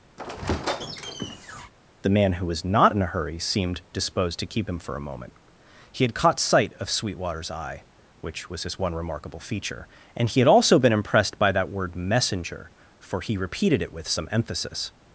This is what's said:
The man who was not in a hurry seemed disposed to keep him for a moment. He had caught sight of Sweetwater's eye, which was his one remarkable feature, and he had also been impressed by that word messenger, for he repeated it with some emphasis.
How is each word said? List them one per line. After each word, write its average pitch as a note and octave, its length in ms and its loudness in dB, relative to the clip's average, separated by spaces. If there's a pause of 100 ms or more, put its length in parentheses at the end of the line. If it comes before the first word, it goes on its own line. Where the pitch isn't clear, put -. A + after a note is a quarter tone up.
(2000)
The G#2 60 0
man G2+ 240 4
who F2 140 -4
was E2+ 180 -4
not A#2 280 4
in G2+ 80 0
a F#2 60 2
hurry E2 320 -6
seemed F2+ 420 -2 (120)
disposed F#2 480 -2
to F#2 60 -6
keep A2 220 -4
him E2+ 120 -6
for - 160 -8
a C#2+ 40 -6
moment. C2 320 -10 (580)
He - 140 0
had A#2 100 0
caught - 260 2
sight B2+ 400 4
of G2+ 100 -6
Sweetwater's F2 600 -4
eye, C#2+ 340 -10 (360)
which - 280 -10
was F2+ 140 -8
his - 160 -8
one F2+ 160 0
remarkable E2 440 -6
feature, - 480 -8 (300)
and A#2 120 2
he C3 120 4
had A#2+ 60 8
also F#3+ 320 8
been A#2+ 140 6
impressed G#2+ 440 4
by G2+ 160 4
that F#2 160 0
word F#2 260 -4
messenger, F#2 760 -2 (280)
for - 220 -6
he G#2+ 160 -2
repeated A#2 440 2
it E2 120 -6
with E2 160 -12
some E2 220 -4
emphasis. - 600 -4 (220)